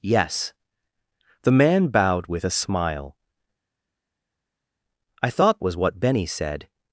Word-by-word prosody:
"Yes." - - 0 0.9
The 125 - +4
man 160 +7 +5
bowed 90 -2 +2
with 85 -1 -7
a 90 -1 0
smile. 80 -7 -4 2.0
"I - - +1
thought 195 - +3
was 90 -2 -3
what 95 0 -2
Benny 125 -7 +1
said. 75 -3 -7
95 Hz, 115 wpm, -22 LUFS, 85-130 Hz, 2.0 s, man